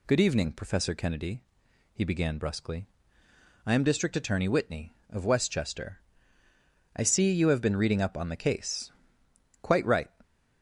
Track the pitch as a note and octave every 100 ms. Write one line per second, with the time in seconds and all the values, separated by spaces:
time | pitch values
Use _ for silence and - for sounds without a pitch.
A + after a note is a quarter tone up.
0 | - C#3+ G3+ B2 E2 - - F#2+ - E2+
1 | F2 D#2+ E2+ A#2+ _ _ _ _ _ -
2 | F#2 E2+ E2 D#2 D#2 - - E2 G2 _
3 | _ _ _ _ _ _ - B2 C#3 C#3
4 | F3 D#3 - G2 F#2 C#3 - D#2 D#2+ _
5 | _ G#2+ F#2 B2 - - - - - F#2+
6 | _ _ _ _ _ _ _ _ _ -
7 | A2+ - F#3+ F3+ D#3+ C3+ A2+ G2+ G#2+ G2+
8 | F#2+ - E2+ E2 D3 - - - - _
9 | _ _ _ _ _ _ - F3 - G#2+
10 | D2 _ _ _ _ _